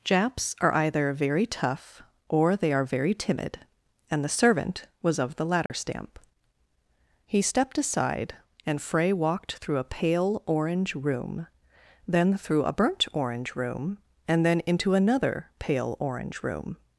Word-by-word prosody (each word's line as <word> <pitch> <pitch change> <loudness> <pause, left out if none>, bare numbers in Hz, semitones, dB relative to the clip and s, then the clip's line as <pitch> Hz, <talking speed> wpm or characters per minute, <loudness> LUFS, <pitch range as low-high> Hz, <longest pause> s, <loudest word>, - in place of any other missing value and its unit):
Japs 200 +7 +2
are 165 - +5
either 155 -2 +2
very 145 +7 +1
tough - - -4 0.3
or 160 +4 +4
they 165 -7 +1
are 135 0 +2
very 135 +8 +1
timid, - - -4 0.5
and 150 -3 -1
the - - -2
servant 225 -2 +3 0.2
was 165 -3 +2
of 130 +4 -2
the 155 - -2
latter 175 0 0
stamp. - - -7 1.1
He 205 -2 +2
stepped 260 +8 +1
aside 295 - 0 0.3
and 150 -2 -2
Frey 170 +3 +2
walked 165 +1 -1
through 150 - -3
a 130 - -1
pale 175 +9 0
orange 165 +4 0
room, 160 +6 -4 0.6
then 180 +1 +4
through 155 -6 +1
a - - -1
burnt 340 - +3
orange 125 -4 -3
room 135 +10 -4 0.3
and 165 +1 +4
then 170 0 +4
into 175 +3 +1
another 215 +8 +2
pale - - -2
orange - - -5
room. - - -6
165 Hz, 150 wpm, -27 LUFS, 150-190 Hz, 1.1 s, are